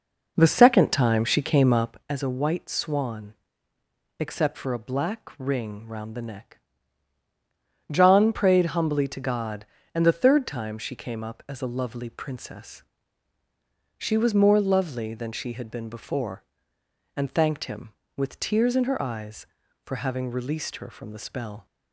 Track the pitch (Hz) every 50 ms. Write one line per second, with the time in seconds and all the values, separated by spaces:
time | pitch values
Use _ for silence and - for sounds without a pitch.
0 | _ _ _ _ _ _ _ - 160 160 - - 240 262 - 196 156 - - -
1 | 127 117 113 110 113 - - 147 135 - - 143 135 127 123 117 113 - - -
2 | _ - 147 131 143 131 127 127 143 151 170 180 _ - - - - - 147 143
3 | 135 120 110 107 104 104 - _ _ _ _ _ _ _ _ _ _ _ _ _
4 | _ _ _ _ 151 - - - 160 143 - - - 135 123 113 107 - 127 135
5 | 151 185 226 _ _ - - - 131 135 139 123 113 107 104 104 113 110 113 107
6 | 107 110 110 123 120 117 107 98 - _ - _ _ _ _ _ _ _ _ _
7 | _ _ _ _ _ _ _ _ _ _ _ _ _ _ _ _ _ - 147 156
8 | 180 185 190 202 214 220 214 - - 190 185 185 170 160 139 170 165 156 147 147
9 | 139 135 - 143 127 135 123 120 113 110 107 101 - _ _ _ _ _ _ 165
10 | 165 170 160 - - 262 285 302 262 - 151 127 110 107 110 110 - - 120 -
11 | - - 117 110 110 113 113 _ - - 139 - 131 123 120 127 127 120 110 120
12 | 120 120 _ - - - 127 120 - - - 101 - - - - _ _ _ _
13 | _ _ _ _ _ _ _ _ _ _ _ _ _ _ _ _ _ _ _ _
14 | - - 214 220 220 233 202 202 202 202 208 214 202 190 190 190 185 165 131 120
15 | 110 110 113 110 117 113 110 - - 123 110 117 120 110 113 117 113 113 113 113
16 | - - 147 143 123 101 95 - _ _ _ _ _ _ _ _ _ _ _ _
17 | _ _ _ 143 139 135 _ 165 160 156 151 - - - 110 - - 110 _ _
18 | _ _ _ - 139 - - _ - - 214 214 233 247 240 254 254 247 277 -
19 | - 127 117 110 107 107 107 - - _ _ _ _ _ _ _ _ - 135 113
20 | 120 135 123 131 127 123 117 127 120 131 156 156 - - - - 110 110 - -
21 | 120 107 107 107 - - - 131 120 107 104 110 - _ _ _ _ _